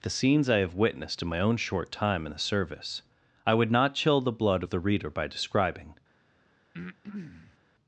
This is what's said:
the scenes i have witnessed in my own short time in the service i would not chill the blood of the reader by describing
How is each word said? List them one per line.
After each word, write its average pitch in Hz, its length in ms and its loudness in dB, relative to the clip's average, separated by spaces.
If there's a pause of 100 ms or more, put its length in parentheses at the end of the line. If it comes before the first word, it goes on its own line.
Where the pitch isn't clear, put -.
the - 80 -6
scenes 135 400 2
i 113 80 6
have 92 160 2
witnessed 95 480 -2
in 85 60 -4
my 82 120 -2
own 110 180 4
short 92 340 -4
time 95 340 -2
in 73 80 -8
the 76 60 -12
service - 640 -4 (420)
i 113 80 4
would 113 160 4
not 127 240 2
chill 143 260 2
the 127 120 0
blood 104 320 2
of 90 100 -6
the 92 100 0
reader 95 300 0
by 76 160 -4
describing 82 720 -2 (1900)